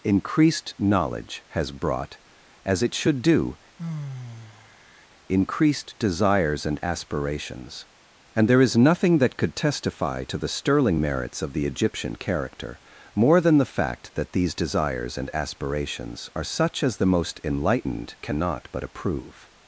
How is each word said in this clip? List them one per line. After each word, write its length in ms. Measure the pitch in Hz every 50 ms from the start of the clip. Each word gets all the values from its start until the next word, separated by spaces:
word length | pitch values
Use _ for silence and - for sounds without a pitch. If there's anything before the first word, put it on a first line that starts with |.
| -
Increased 680 | 110 101 95 - - - 156 156 165 156 - - - - -
knowledge 640 | 101 98 104 92 80 65 58 57 53 - - - - _
has 220 | - 92 76 65
brought, 460 | 71 67 71 78 65 64 71 - - - _ _ _ _ _ _ _ _ _
as 160 | 98 98 87
it 140 | 120 117 -
should 260 | - - 165 147 127
do, 340 | 113 160 160 113 67 62 64 - _ - _ - 170 165 160 151 147 139 131 127 127 120 117 113 113 110 107 - - - - - - - - - - _ - _ _
increased 680 | _ 95 95 95 - - - 165 151 139 - - - -
desires 720 | _ 123 101 85 82 107 98 101 98 85 76 76 71 -
and 120 | 78 76 71 -
aspirations, 1040 | 87 85 - - _ 87 76 71 71 73 73 - - - 64 62 62 - - - _ _ _ _ _ _ _ _ _ _
and 120 | 113 110
there 140 | 107 123 131
is 160 | 131 113 -
nothing 400 | 117 123 151 175 - - 180 170 151
that 180 | 127 113 -
could 180 | - - 82 -
testify 680 | - - 151 135 - - 95 - - 90 73 65 65 65
to 120 | - -
the 120 | 78 78 73
sterling 520 | - - - - 139 147 135 107 87 78
merits 420 | 76 71 69 65 60 60 - -
of 120 | - 71
the 120 | 67 78 71
Egyptian 520 | 71 67 - 110 107 - - - 60 55
character 640 | - - - 90 78 67 65 - - - 58 62 - _ - - - - - _
more 240 | 104 110 135 165 180
than 180 | 156 170 156
the 80 | 143 131
fact 500 | - - - 80 65 60 - - - _
that 180 | - 76 -
these 200 | - 95 90 85
desires 640 | - - 87 73 - 92 76 73 65 62 60 62 -
and 160 | 67 67 65
aspirations 960 | - 78 73 - - _ 73 69 73 73 73 - - - 60 57 58 - - - _
are 80 | 82
such 400 | 82 - - - 160 170 - -
as 140 | - 131 107
the 100 | - 101
most 320 | 95 92 87 82 - - - -
enlightened 720 | 78 71 69 71 92 113 131 - 69 58 53 57 - - _
cannot 460 | - - 71 76 85 90 76 60 - -
but 100 | - 69
approve. 680 | - - _ - - 104 82 65 64 - - - - - _ _ _